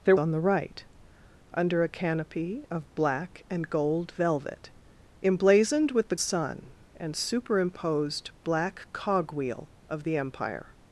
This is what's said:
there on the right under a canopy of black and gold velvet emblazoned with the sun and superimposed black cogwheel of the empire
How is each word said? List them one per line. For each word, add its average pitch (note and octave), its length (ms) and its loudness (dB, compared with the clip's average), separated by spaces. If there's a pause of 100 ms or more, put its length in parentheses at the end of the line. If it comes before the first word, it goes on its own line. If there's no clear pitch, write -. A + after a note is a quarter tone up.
there F#3+ 140 8
on D#3+ 140 0
the D#3 80 0
right F#3 440 0 (680)
under F3 280 2
a E3 60 2
canopy E3+ 800 -4
of E3 240 -8
black D3+ 540 -2
and E3+ 220 -4
gold D#3+ 420 0
velvet D#3+ 580 -2 (520)
emblazoned G3+ 680 4
with A3+ 180 0
the F3 100 0
sun - 540 -4 (200)
and D#3+ 220 -6
superimposed F3+ 1120 -2 (140)
black E3 480 -2
cogwheel D3+ 800 -4 (160)
of D3+ 160 -6
the D#3+ 120 0
empire B2+ 580 -6 (180)